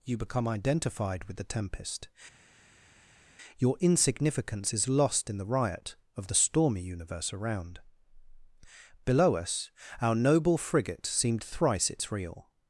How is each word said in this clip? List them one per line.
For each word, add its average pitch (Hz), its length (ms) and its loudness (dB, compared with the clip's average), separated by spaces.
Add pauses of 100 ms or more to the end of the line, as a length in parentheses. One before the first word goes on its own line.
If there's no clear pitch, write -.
You 123 140 -2
become 117 300 -2
identified 113 760 -2
with 92 120 -10
the 98 60 -8
tempest; - 640 -6 (1500)
your 127 220 2
insignificance 147 920 2
is 110 140 0
lost 135 420 2
in 101 100 -4
the 98 60 -6
riot 113 520 -2 (180)
of 98 140 -8
the - 60 -4
stormy 139 460 4
universe 85 520 -8
around. 95 480 -6 (1200)
Below 135 300 4
us, - 360 -6 (300)
our 113 140 2
noble 156 420 4
frigate - 480 -2
seemed 117 380 0
thrice - 480 0
its - 220 -8
real 95 380 -8 (180)